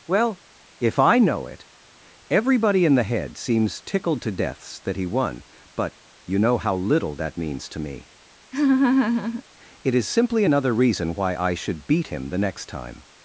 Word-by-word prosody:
Well, 205 +2 +1 0.4
if 115 -2 0
I 240 - +6
know 240 - +3
it! - - -16 0.6
Everybody 220 -7 +4
in 145 -4 +6
the 125 - +4
Head 115 +1 -4
seems 110 -3 0
tickled 175 -6 -2
to 110 - -3
deaths 95 - -6
that - - -5
he 95 - -2
won, 60 -8 -2 0.3
but - - -3 0.3
you 95 +2 -1
know 120 +3 +4
how 105 -4 -1
little 95 - 0
that 80 -2 -6
means 75 -5 -6
to - - -10
me. 70 -4 -9 1.7
It 130 -3 0
is 120 -4 +2
simply 230 -2 +2
another 140 - +3
reason 105 -9 +2
why 95 -2 -1
I 90 0 -1
should 85 -2 -6
beat 160 +2 +1
him 70 -2 -7
the 90 - -4
next 100 -2 -2
time. - - -12
115 Hz, 170 wpm, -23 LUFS, -, 1.7 s, I